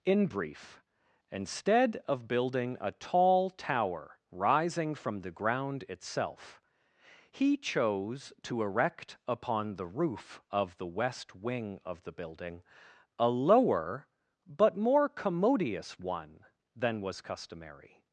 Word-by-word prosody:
"In 200 +2 +5
brief, 75 - -7 0.5
instead 225 - +2
of 130 -5 -2
building 125 +1 0
a 100 0 -2
tall 185 - +4
tower 185 - -3
rising 160 -1 +2
from 105 -7 -6
the 95 - -9
ground 130 +9 -2
itself, - - -6 0.7
he 275 +1 +3
chose 120 - -2
to 120 -3 -3
erect 100 -2 -1
upon 105 -3 -2
the 95 - -7
roof 155 - -4
of 100 -3 -1
the 90 - -8
west 120 +8 -4
wing 110 -2 -6
of 90 -1 -10
the - - -11
building 85 +1 -11 0.6
a 120 - +5
lower 205 - +4 0.4
but 195 +7 +4
more 275 +7 +5
commodious 205 +7 0
one - - -8 0.3
than 115 -4 -1
was 95 -1 -6
customary. 80 -4 -13
125 Hz, 120 wpm, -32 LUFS, -, 0.7 s, In